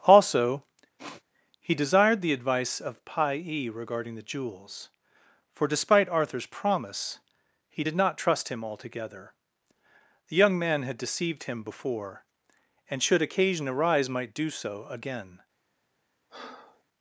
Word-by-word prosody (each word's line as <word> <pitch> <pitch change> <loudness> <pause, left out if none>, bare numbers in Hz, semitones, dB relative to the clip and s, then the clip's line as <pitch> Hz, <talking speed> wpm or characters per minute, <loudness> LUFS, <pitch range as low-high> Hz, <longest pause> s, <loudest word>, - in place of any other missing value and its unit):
Also, 145 -9 +8 1.0
he 170 - 0
desired 195 +9 +5
the 165 -4 +1
advice 125 -1 -1
of 115 - -10
Pai 150 -1 -1
e 155 -7 -4
regarding 115 +1 -7
the 110 - -12
jewels, 105 -6 -9 0.6
for 150 - 0
despite 185 +6 +5
Arthur's 155 -7 -1
promise, 185 - -3 0.5
he - - -4
did 155 +1 -2
not 190 0 +2
trust 165 -4 +1
him 115 -3 -7
altogether. 110 +1 -11 0.9
The 155 - -7
young 195 -1 +7
man 160 -4 +1
had 130 -1 -7
deceived 165 +5 -3
him 115 -2 -7
before, 110 -2 -8 0.7
and 135 -2 -4
should 175 +2 +5
occasion 175 -2 +1
arise 145 0 +2
might 125 -1 -5
do 155 +1 -2
so 105 -7 -8
again. 115 -7 -10
140 Hz, 125 wpm, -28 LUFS, 120-165 Hz, 1.0 s, Also